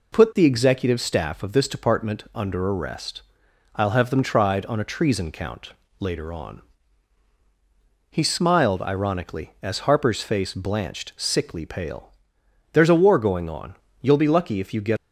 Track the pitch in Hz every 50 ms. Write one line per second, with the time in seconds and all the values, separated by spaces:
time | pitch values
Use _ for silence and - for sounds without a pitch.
0 | _ _ - - 226 220 - 208 175 143 127 113 123 131 131 - - 120 123 120
1 | - - - 104 82 73 76 - - 92 107 135 135 - - - - 120 113 -
2 | 110 107 107 107 - - - 113 104 98 90 90 92 98 101 90 73 64 - -
3 | - - - - _ _ _ _ _ _ _ _ _ _ _ - 107 107 107 127
4 | 120 117 131 131 131 - - 123 104 98 98 101 98 - 117 107 104 - - -
5 | 170 151 117 95 87 80 - - 90 64 60 - - - - _ _ _ _ _
6 | 101 95 87 78 78 80 85 82 65 53 53 - _ _ _ _ _ _ _ _
7 | _ _ _ _ _ _ _ _ _ _ _ _ _ _ _ _ _ _ _ _
8 | _ _ _ 165 151 - - - 180 170 175 170 143 107 95 92 - - 98 95
9 | 101 101 95 90 85 - - 80 78 - _ _ - 98 95 - - - 143 147
10 | - 123 101 - - - 110 101 95 - - 95 92 101 101 107 95 67 - -
11 | - - _ - - - - - - - - 85 78 - - - 87 73 60 -
12 | - _ _ _ _ _ _ _ _ _ _ _ _ _ - 151 165 165 170 165
13 | 185 202 196 135 107 104 92 87 87 80 80 64 - - 95 _ _ _ _ _
14 | - 120 143 147 156 147 156 175 175 - 107 95 95 - - 110 101 113 110 107
15 | _ _